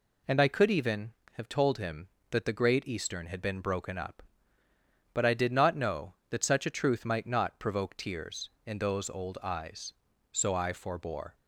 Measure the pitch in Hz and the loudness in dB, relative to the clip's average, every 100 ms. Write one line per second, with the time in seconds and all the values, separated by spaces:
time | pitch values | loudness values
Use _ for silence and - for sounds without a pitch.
0 | _ _ - 135 139 - 202 185 117 104 | _ _ -2 2 2 4 4 4 0 -2
1 | 110 _ _ - 113 - 139 127 90 76 | -6 _ _ -12 -6 2 2 2 -4 -6
2 | 95 _ _ 117 - 107 120 131 139 110 | -12 _ _ -2 -2 2 4 4 0 -6
3 | - 90 82 92 101 95 95 90 - 92 | -6 -6 -6 -4 -4 -2 -2 -2 -2 -6
4 | - - - _ _ _ _ _ _ _ | -8 -12 -20 _ _ _ _ _ _ _
5 | _ - 117 117 123 131 156 151 117 80 | _ 2 2 4 2 6 4 4 -2 -2
6 | 92 _ _ 117 - 139 165 - 143 117 | -8 _ _ -4 2 2 0 0 2 2
7 | 117 113 110 120 92 _ 113 101 98 - | 0 -2 0 0 0 _ -2 -2 -4 -6
8 | 104 85 - - - _ - 107 101 98 | -8 -6 -8 -12 -14 _ -10 -2 0 0
9 | 98 95 92 92 95 85 82 - - _ | -4 -6 -8 -6 -4 -4 -6 -12 -14 _
10 | _ _ _ - 104 90 87 87 98 87 | _ _ _ 0 2 2 0 -4 -6 -6
11 | 85 76 - _ | -6 -6 -8 _